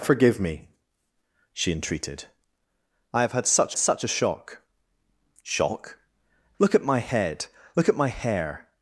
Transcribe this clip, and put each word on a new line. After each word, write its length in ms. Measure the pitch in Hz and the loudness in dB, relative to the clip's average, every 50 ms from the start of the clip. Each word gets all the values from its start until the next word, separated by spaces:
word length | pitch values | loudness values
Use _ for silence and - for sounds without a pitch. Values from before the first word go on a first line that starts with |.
"Forgive 380 | - - 143 120 127 120 113 - | 2 2 4 6 6 4 6 4
me," 300 | 95 85 78 76 - - _ _ _ _ _ _ _ _ _ _ _ _ _ _ _ _ _ | -2 -4 -4 -6 -12 -20 _ _ _ _ _ _ _ _ _ _ _ _ _ _ _ _ _
she 180 | - - 92 | -4 -2 -2
entreated, 540 | 82 80 - - 87 76 - - 71 - - - _ _ _ _ _ _ _ _ _ _ _ _ _ _ _ _ - | -2 -2 -4 -4 -6 -6 -6 -10 -10 -12 -16 -18 _ _ _ _ _ _ _ _ _ _ _ _ _ _ _ _ 0
"I 80 | 117 | 0
have 120 | 120 113 - | 0 0 0
had 120 | 127 - | -2 0
such 300 | - - - - - - | 2 2 2 2 0 -2
such 280 | - - - - - - | -2 0 0 0 -2 -2
a 40 | |
shock." 540 | 113 - - 127 101 80 - - - - - _ _ _ _ _ _ _ _ _ _ _ _ _ _ _ - | -4 -2 0 0 0 -2 -4 -10 -20 -20 -20 _ _ _ _ _ _ _ _ _ _ _ _ _ _ _ -20
"Shock. 560 | _ - - - 80 71 - - - - - _ _ _ _ _ _ _ _ _ _ _ _ | _ -8 -2 0 0 0 -2 -6 -10 -18 -20 _ _ _ _ _ _ _ _ _ _ _ _
"Look 160 | _ 196 196 - | _ 2 4 4
at 80 | - | 2
my 160 | - 139 135 | 4 2 0
head! 480 | 123 - - 131 113 98 82 76 - - - _ - - - _ | 0 0 0 0 0 0 0 -2 -6 -10 -14 _ -20 -20 -4 _
look 120 | 165 165 | 2 2
at 80 | - - | 2 2
my 120 | - 143 | 2 0
hair!" 600 | 127 - - - 120 107 92 80 76 73 - - _ _ _ | -2 -2 -4 -2 -2 0 0 -2 -4 -6 -12 -16 _ _ _